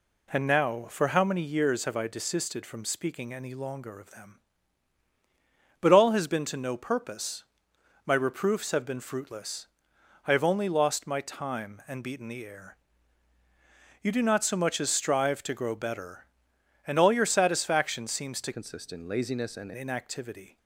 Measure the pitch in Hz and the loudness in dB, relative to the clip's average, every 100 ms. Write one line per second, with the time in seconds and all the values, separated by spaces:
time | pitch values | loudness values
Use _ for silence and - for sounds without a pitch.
0 | _ _ _ 139 139 143 135 117 117 - | _ _ _ -2 4 4 4 -2 -8 0
1 | 143 170 190 185 151 151 151 120 139 117 | 4 4 4 0 -2 2 2 2 -2 -2
2 | 113 113 - 175 - 120 - 117 110 - | -4 -4 -4 -2 -4 -6 -8 -10 -8 -4
3 | 170 151 120 127 131 131 135 139 127 101 | -6 -6 -10 -10 -10 -8 -8 -8 -10 -14
4 | 104 113 101 101 _ _ _ _ _ _ | -18 -20 -20 -20 _ _ _ _ _ _
5 | _ _ _ _ _ _ _ _ 165 185 | _ _ _ _ _ _ _ _ 8 10
6 | 226 220 156 165 147 143 127 120 - 240 | 10 4 0 -2 -2 -4 -4 -4 -2 -2
7 | 240 110 - - _ _ _ _ _ _ | -2 -10 -10 -10 _ _ _ _ _ _
8 | - 135 131 - 196 214 - 151 127 127 | 0 2 2 0 0 0 0 -2 -2 -8
9 | - 131 143 110 104 - - _ _ _ | -6 -8 -8 -12 -10 -10 -14 _ _ _
10 | _ - - 139 165 196 202 156 147 - | _ -10 2 4 4 2 2 4 4 2
11 | - 139 - - 139 120 104 104 - 131 | -4 -6 -6 -8 -6 -6 -8 -14 -12 -10
12 | 123 139 113 120 107 101 95 - _ _ | -8 -10 -10 -10 -12 -16 -18 -20 _ _
13 | _ _ _ _ _ _ _ - - _ | _ _ _ _ _ _ _ -20 -20 _
14 | 208 233 226 214 - 190 170 - 147 - | -2 2 4 4 2 2 0 0 0 0
15 | - 135 139 139 - 123 120 110 117 110 | 2 2 2 0 -6 -4 -4 -2 -4 -6
16 | 90 87 _ _ _ _ _ _ - 151 | -10 -16 _ _ _ _ _ _ 0 6
17 | 180 240 220 - 180 170 - 156 147 - | 6 6 2 4 4 2 2 2 2 -6
18 | 113 - 139 127 - 120 - 85 - 85 | -6 -6 -6 -8 -8 -8 -12 -14 -12 -12
19 | 85 107 120 123 117 - 101 104 131 127 | -4 -2 -2 -4 -4 -8 -10 -10 -6 -6
20 | - - 120 101 95 _ | -6 -10 -10 -14 -18 _